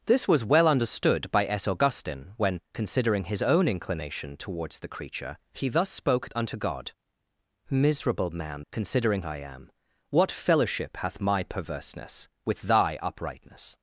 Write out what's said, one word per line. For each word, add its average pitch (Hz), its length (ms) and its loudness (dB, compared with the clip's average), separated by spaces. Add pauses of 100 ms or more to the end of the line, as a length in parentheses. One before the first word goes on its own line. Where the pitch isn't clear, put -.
This 247 200 4
was 151 160 6
well 151 240 6
understood 127 640 2
by 104 140 4
S. 101 220 0
Augustine 90 720 0
when, 95 220 2 (140)
considering 107 520 0
his 104 180 -2
own 160 240 4
inclination 80 680 -4
towards 82 440 -6
the - 80 -8
creature, - 500 -10 (160)
he 135 160 -4
thus 160 220 0
spoke - 440 0
unto 113 220 -2
God: 73 360 -4 (760)
'Miserable 135 640 2
man 76 400 -6
considering 107 540 0
I 76 160 -6
am, 67 300 -14 (380)
what 180 220 2
fellowship 131 680 0
hath - 240 -6
my 98 220 0
perverseness - 840 -6 (180)
with 110 160 -2
Thy 95 360 2
uprightness? - 840 -10